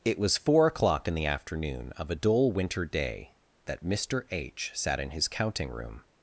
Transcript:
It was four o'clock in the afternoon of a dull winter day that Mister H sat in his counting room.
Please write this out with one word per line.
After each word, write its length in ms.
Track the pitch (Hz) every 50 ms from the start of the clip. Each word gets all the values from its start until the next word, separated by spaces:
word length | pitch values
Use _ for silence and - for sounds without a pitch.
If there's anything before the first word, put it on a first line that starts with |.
| _
It 140 | 117 107
was 180 | - 104 95 -
four 300 | - - - 147 160 156
o'clock 420 | 160 - - 113 95 78 71 -
in 60 | 87 85
the 140 | 80 78
afternoon 640 | 73 71 69 - - - 80 80 73 67 62 60 64 -
of 140 | - 82 73
a 60 | 87
dull 400 | 78 - 107 110 120 135 127 95
winter 320 | 98 92 90 - 98 87
day 500 | 76 - 80 71 62 53 50 50 - _ _ _ _ _ _ _
that 180 | - 71 - 80
Mister 440 | 90 98 101 - - 135 127 - _
H 400 | 95 85 67 - _ - - - -
sat 280 | - - 80 69 67
in 100 | 69 69
his 160 | 76 80 -
counting 440 | - - - 110 110 - - 76 65
room. 340 | 60 57 58 58 57 - - _ _ _